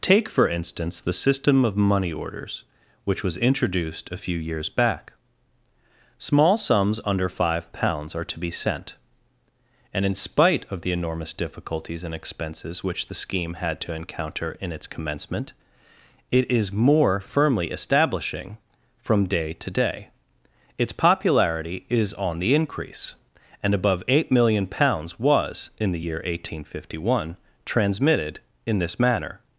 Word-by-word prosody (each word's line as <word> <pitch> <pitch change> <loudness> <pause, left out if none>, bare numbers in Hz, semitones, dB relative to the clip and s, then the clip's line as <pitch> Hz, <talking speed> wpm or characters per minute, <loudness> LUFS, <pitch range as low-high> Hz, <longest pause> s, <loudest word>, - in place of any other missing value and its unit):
Take, 210 +3 +5
for - - +4
instance, 85 0 -3
the 90 - -2
system 135 +6 +4
of 110 -4 0
money 100 -3 +3
orders, 80 - -8 0.4
which 100 +1 -2
was 90 -3 -2
introduced 95 - 0
a 90 - -5
few 90 -3 -4
years 80 -1 -4
back. - - 0 1.0
Small 155 +8 +5
sums 105 - +3
under 95 -2 0
five 85 -1 -1
pounds 75 +1 -2
are - - -3
to - - -5
be 85 0 -3
sent; 85 - -2 1.0
and 95 - 0
in 95 0 +1
spite 155 - +4
of 95 -3 -5
the 90 - -2
enormous 80 -2 -3
difficulties 80 +1 -6
and 80 -1 -6
expenses 80 +1 -6
which 95 -2 -3
the - - -1
scheme 85 -3 -1
had 85 -2 -4
to 85 - -3
encounter 80 0 -6
in 95 -3 -7
its 80 - -6
commencement, 75 -2 -6 0.8
it 130 0 +3
is 110 -6 +2
more 120 -1 +4
firmly 115 - +1
establishing 100 +3 0 0.4
from 100 -3 +1
day 80 -2 -1
to - - -8
day; - - -1 0.7
its - - +1
popularity 80 +2 +2
is 110 -4 +2
on 90 -4 -3
the 110 +11 +4
increase, 155 0 -2 0.5
and 100 0 +2
above 95 -2 +1
eight 145 +5 +3
million 115 -5 +4
pounds 85 -2 0
was, 145 +4 +2
in 105 -3 0
the 85 -2 -4
year 80 -1 -4
eighteen 85 -3 -3
fifty 80 +2 -10
one, 105 -8 0 0.3
transmitted 100 - +2 0.3
in 105 - +1
this 85 -1 -2
manner. 125 -2 +1
95 Hz, 150 wpm, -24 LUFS, 85-115 Hz, 1.0 s, Take